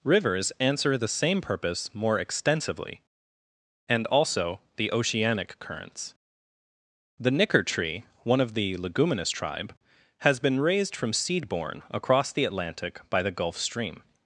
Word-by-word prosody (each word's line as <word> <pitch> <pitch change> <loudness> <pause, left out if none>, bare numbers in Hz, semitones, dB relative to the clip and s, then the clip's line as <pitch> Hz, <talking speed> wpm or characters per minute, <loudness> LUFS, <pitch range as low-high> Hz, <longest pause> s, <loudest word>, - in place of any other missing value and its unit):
Rivers 130 - +3
answer 135 +1 +3
the 115 -3 -2
same 175 - +2
purpose 95 - -3
more 110 0 +1
extensively, 150 +1 -1 0.9
and 115 -1 +2
also 115 - +2 0.2
the 110 -2 -1
oceanic 115 -4 0
currents. - - -10 1.0
The 125 - +3
nicker 200 +12 +5
tree, 85 +7 -2 0.2
one 125 +3 +4
of 115 -4 -2
the 100 -4 -1
leguminous 90 -1 0
tribe, - - -4 0.5
has 140 -3 +5
been 135 0 +2
raised 190 +6 +2
from 120 -3 -3
seed 180 +7 +1
borne 85 - -5
across 130 +2 +2
the 140 - +1
Atlantic 90 -4 -5
by - - +3
the 100 - -1
Gulf 85 -2 -4
stream. - - -3
120 Hz, 140 wpm, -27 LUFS, 100-140 Hz, 1.0 s, nicker